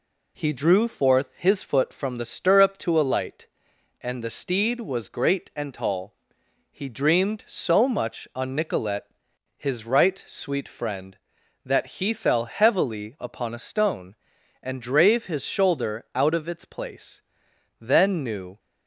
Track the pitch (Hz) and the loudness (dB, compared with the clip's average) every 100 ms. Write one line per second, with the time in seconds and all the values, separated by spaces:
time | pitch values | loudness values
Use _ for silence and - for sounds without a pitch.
0 | _ _ _ - 151 127 151 196 226 - | _ _ _ -4 -4 0 4 4 4 0
1 | 131 131 131 _ 180 208 - 135 127 - | 4 4 0 _ 0 0 2 0 0 -4
2 | 135 123 117 - 185 196 190 - 175 160 | -6 -4 -4 -2 4 6 4 2 0 2
3 | 139 113 92 - - _ _ _ _ _ | 2 0 -2 -12 -20 _ _ _ _ _
4 | 123 127 113 - - 185 214 240 190 123 | -8 -4 -4 -6 -2 -2 0 -4 -4 -4
5 | 113 - 139 185 - - 147 123 117 95 | -4 0 2 0 -4 -8 -8 -4 -2 -2
6 | 95 _ _ _ _ _ _ _ 139 117 | -6 _ _ _ _ _ _ _ -10 -2
7 | 147 170 196 214 - - - 175 262 196 | 2 2 0 -4 -8 -6 2 2 2 0
8 | 113 - - 131 131 135 160 165 107 101 | -2 -6 -12 -6 -4 -4 -2 -2 -2 -4
9 | _ _ _ _ _ _ 139 120 110 135 | _ _ _ _ _ _ -6 -4 0 2
10 | 185 190 - - - 143 131 - 117 98 | 2 0 -12 -10 -4 -6 -6 -6 -4 -4
11 | 95 - _ _ _ _ 123 135 - - | -10 -18 _ _ _ _ -2 -2 -2 -4
12 | 196 220 156 120 117 - 220 196 135 107 | -4 0 0 0 -2 2 2 4 -2 -2
13 | 104 139 123 - 117 117 - - 214 107 | -8 -10 -12 -6 -6 -6 -6 0 0 -2
14 | 90 - _ _ _ _ 127 131 117 139 | -10 -20 _ _ _ _ -8 -8 0 4
15 | 185 233 - 151 - - 190 147 113 107 | 6 4 0 -4 -2 2 2 2 -2 -4
16 | - 123 147 160 156 175 - - 95 - | -6 0 2 2 -4 -10 -12 -8 -8 -8
17 | - - _ _ _ _ _ _ 113 147 | -14 -16 _ _ _ _ _ _ 2 4
18 | 196 180 127 104 92 101 _ _ | 4 0 -2 -4 -8 -14 _ _